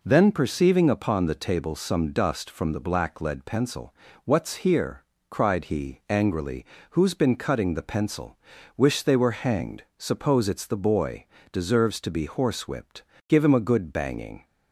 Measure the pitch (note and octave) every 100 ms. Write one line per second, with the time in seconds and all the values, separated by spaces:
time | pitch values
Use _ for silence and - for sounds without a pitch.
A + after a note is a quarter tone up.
0 | F#2+ C#3+ G3+ G3+ B2 - F3+ F3+ D#3+ G#2+
1 | - G2+ E2+ D2+ - F2 D2+ D2+ - F2+
2 | D#2 D2 F#2 C#2+ - - E2 D2+ E2 F2+
3 | E2 - D#2 C#2 - A2 B2 - A#1+ _
4 | - - - D#3 - - F#3 D#3 C#2 C2+
5 | _ _ _ - A2 F#2 - D2+ C#2 C2
6 | - G#2 G#2 E2 C#2 B1+ - - - E3+
7 | F#3+ F3 C#3 A#2 - B2+ F#2 D#2+ - G#2+
8 | G#2 - A1+ _ - - - - C#3 -
9 | - C3 B2 A2 C3 G2+ A#1 G#1+ _ _
10 | - B2 D3 C3 G2+ F2+ - G#2+ G#2 G#2
11 | C#2 A1 _ - _ F#2+ F2 A#2+ A2+ -
12 | - E2 D2 - B2+ - - B1+ - -
13 | _ _ _ D#3 D3 C3 G#2+ A#2 E2 D#2
14 | C#2 A#1 G#1+ G#1+ _ _ _